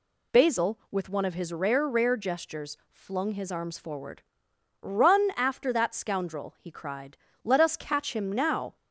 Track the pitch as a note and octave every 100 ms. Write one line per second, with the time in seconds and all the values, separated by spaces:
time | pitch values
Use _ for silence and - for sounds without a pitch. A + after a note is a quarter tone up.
0 | _ _ _ A#3+ D#4+ A#3 F3+ A3 _ G3
1 | F#3 G3 F#3+ E3+ E3+ E3 F#3+ B3+ D4+ A#3
2 | A#3+ B3 G3 E3+ - D3+ D3 - _ _
3 | - F#3 G3+ G3+ F#3 F3 E3+ - E3 D3
4 | C#3 - _ _ _ _ _ _ - G3+
5 | D4+ G4+ G4+ - B3+ - C4+ A3+ A3+ -
6 | - F#3+ F3+ D#3 B2+ _ E3+ - D3+ C#3
7 | C#3 - _ _ G3+ C4+ D#4+ - - C#4+
8 | - A3 G3 G3+ D#4+ G3 A#2+ _ _